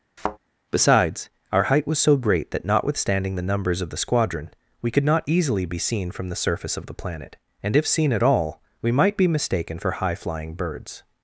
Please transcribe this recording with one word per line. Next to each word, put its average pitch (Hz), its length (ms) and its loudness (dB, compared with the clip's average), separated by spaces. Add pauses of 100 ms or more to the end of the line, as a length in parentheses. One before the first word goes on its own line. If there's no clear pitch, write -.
(720)
Besides, 107 580 4 (220)
our 98 120 4
height 139 240 2
was 160 120 -2
so 147 160 6
great 107 360 2
that - 140 -4
notwithstanding 95 720 0
the 90 80 -2
numbers 92 380 0
of 85 80 -4
the 80 80 -8
squadron, 87 540 0 (300)
we 117 100 -2
could 139 120 2
not 151 240 2
easily 143 380 0
be 85 140 -6
seen 95 320 -4
from 92 180 -8
the 90 60 -4
surface - 420 -2
of 82 80 -8
the - 80 -12
planet, 82 440 -8 (260)
and 107 120 -2
if 151 120 4
seen 151 260 2
at 104 100 2
all 98 380 2 (200)
we 117 100 0
might 160 260 2
be 185 100 4
mistaken 95 520 -2
for 92 140 -2
high 90 240 -2
flying 80 380 -6
birds. 85 500 -8 (200)